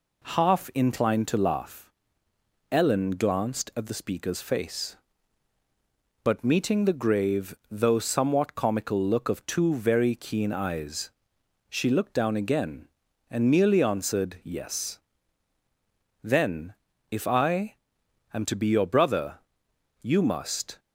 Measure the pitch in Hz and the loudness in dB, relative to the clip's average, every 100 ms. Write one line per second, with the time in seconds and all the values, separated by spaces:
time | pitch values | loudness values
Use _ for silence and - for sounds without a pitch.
0 | _ _ - - 170 185 - 139 127 - | _ _ -4 0 2 2 0 0 0 2
1 | 113 110 110 113 92 71 60 - - _ | 2 2 0 2 2 0 -6 -18 -20 _
2 | _ _ _ _ _ _ _ 143 170 98 | _ _ _ _ _ _ _ 2 4 2
3 | 95 92 107 92 110 135 - - 110 110 | 0 0 0 2 -2 -6 -8 -10 -8 -8
4 | - 90 92 90 - 127 90 - - - | -6 -4 -4 -6 -4 -4 -4 -10 -10 -12
5 | _ _ _ _ _ _ _ _ _ _ | _ _ _ _ _ _ _ _ _ _
6 | _ _ 113 104 120 170 - 208 196 156 | _ _ 0 0 2 0 2 0 0 0
7 | 117 104 98 98 95 - _ 107 117 113 | 0 2 2 0 -4 -16 _ 0 2 2
8 | - - 135 143 143 - 113 107 - 101 | 0 0 2 0 -2 -2 0 0 -2 -2
9 | 95 117 - 107 - - 170 143 107 117 | 2 0 0 -4 -4 0 0 2 2 2
10 | 120 117 - 110 104 95 95 82 76 78 | 2 -2 -4 -4 -2 -4 -4 -4 -6 -10
11 | - _ _ _ _ _ _ - 127 139 | -12 _ _ _ _ _ _ -4 0 0
12 | 202 - 110 107 101 147 87 67 - _ | 0 -2 0 -2 -2 -2 -2 -8 -18 _
13 | _ _ _ 117 120 156 208 196 123 98 | _ _ _ 0 4 4 4 4 2 0
14 | - 101 92 90 - 82 - - - - | -2 -2 -2 -6 -10 -10 -8 -8 -8 -12
15 | _ _ _ _ _ _ _ _ _ _ | _ _ _ _ _ _ _ _ _ _
16 | _ _ 110 139 131 82 85 - _ _ | _ _ 0 2 2 -4 -10 -18 _ _
17 | _ 107 - 127 147 180 214 _ _ _ | _ -6 0 2 2 -2 -6 _ _ _
18 | _ _ _ 113 104 104 107 107 92 127 | _ _ _ -6 -4 -2 2 2 4 4
19 | 165 95 73 - _ _ _ _ _ _ | 4 0 -4 -12 _ _ _ _ _ _
20 | 113 180 151 78 - - - - _ | 0 2 2 0 -6 -8 -10 -16 _